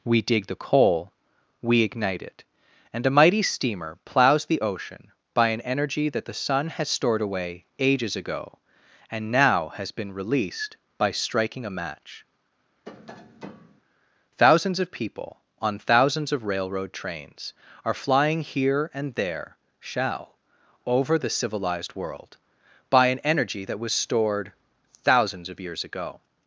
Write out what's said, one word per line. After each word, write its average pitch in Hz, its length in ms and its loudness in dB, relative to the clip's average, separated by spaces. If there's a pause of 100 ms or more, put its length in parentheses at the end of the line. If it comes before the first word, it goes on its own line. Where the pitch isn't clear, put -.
We 117 200 2
dig 107 240 0
the 95 80 -6
coal, 95 580 2 (480)
we 120 220 4
ignite 101 400 -2
it, - 200 -16 (480)
and 120 140 -6
a 135 60 4
mighty 170 320 6
steamer 87 600 -4
plows 135 420 4
the 165 140 0
ocean 98 520 -6 (240)
by 113 140 4
an 113 120 -2
energy 143 480 -2
that 127 160 -4
the 117 80 -10
sun 143 360 -2
has 156 200 -6
stored 113 320 0
away 90 440 -4 (120)
ages 131 380 0
ago, 87 420 -8 (540)
and 110 200 -6
now 113 440 4
has 98 160 -8
been 101 200 -8
released 98 640 -4 (220)
by 104 140 2
striking 113 560 -4
a 98 40 -8
match. 85 540 -10 (2250)
Thousands 165 400 6
of 185 140 -4
people - 480 -8 (200)
on 104 160 -2
thousands 139 540 2
of 123 140 -2
railroad 95 480 -2
trains - 600 -10 (320)
are 113 100 0
flying 151 480 2
here 139 520 0
and 139 220 -6
there 87 400 -4 (240)
shall 110 560 -6 (500)
over 135 320 2
the 131 120 -2
civilized 98 680 -4
world 82 400 -8 (540)
by 127 160 6
an 127 140 0
energy 131 440 -2
that 104 180 -6
was 113 140 -4
stored 104 580 0 (520)
thousands 101 440 2
of 90 120 -14
years 87 240 -10
ago. 87 380 -10 (240)